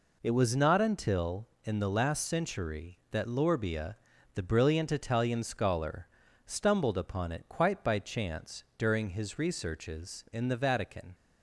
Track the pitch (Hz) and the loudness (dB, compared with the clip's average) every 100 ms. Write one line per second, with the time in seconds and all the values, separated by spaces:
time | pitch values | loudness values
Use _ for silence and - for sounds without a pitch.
0 | _ _ 117 120 123 127 147 185 220 196 | _ _ 0 4 4 6 6 6 4 0
1 | - 95 85 92 113 _ - 107 101 101 | 2 2 2 -4 -10 _ -4 0 2 2
2 | 135 147 - 165 165 - 82 78 82 90 | 2 0 -2 -2 -2 -4 -4 -6 -10 -18
3 | _ 110 101 123 160 143 98 78 82 - | _ -4 -2 2 2 2 0 -2 -4 -10
4 | _ _ _ - 90 113 135 156 160 147 | _ _ _ -8 2 6 6 4 0 -4
5 | - 117 120 117 113 - 104 87 78 - | 0 2 2 0 -4 0 0 2 -2 -6
6 | - _ _ _ - - 208 202 135 92 | -14 _ _ _ -12 0 2 2 2 0
7 | 85 92 87 85 - - 175 196 - 107 | -4 -4 -4 -6 -12 0 0 0 -2 -2
8 | - 123 98 80 - - _ - 113 110 | -2 -4 -4 -6 -10 -18 _ -2 0 2
9 | 107 92 104 - 165 - 87 78 - 80 | -2 -6 -6 -4 -4 -2 -6 -6 -8 -10
10 | 90 - - 113 123 123 135 123 95 92 | -10 -14 -10 -4 -2 0 0 0 -4 -10
11 | 92 90 _ _ | -16 -20 _ _